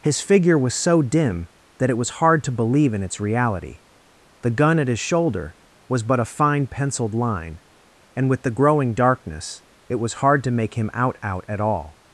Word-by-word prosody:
His 150 -4 +1
figure 180 -5 +5
was 125 -4 0
so 170 -2 +3
dim 120 - -1 0.3
that 130 0 +1
it 120 - -1
was 120 +5 -4
hard 165 -3 +5
to 140 - -3
believe 125 +2 +2
in 100 - -4
its 95 - -7
reality, 110 -2 -3 0.6
the 120 - -1
gun 150 +7 +3
at 140 - 0
his 120 -4 -1
shoulder 170 - -2 0.3
was 125 -3 -1
but 125 +1 +1
a - - -1
fine 145 +2 +1
penciled 120 -4 -4
line, 100 -9 -4 0.6
and 130 +1 0
with 130 0 -1
the 135 - -1
growing 140 -1 +3
darkness, 125 -10 -1 0.3
it - - -2
was 115 +3 -5
hard 140 0 +5
to 130 - -1
make 110 -3 -2
him 110 -3 -3
out 125 +2 -1
out 95 -4 -6
at 105 0 -6
all. 90 -8 -3
125 Hz, 200 wpm, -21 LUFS, 110-145 Hz, 0.6 s, figure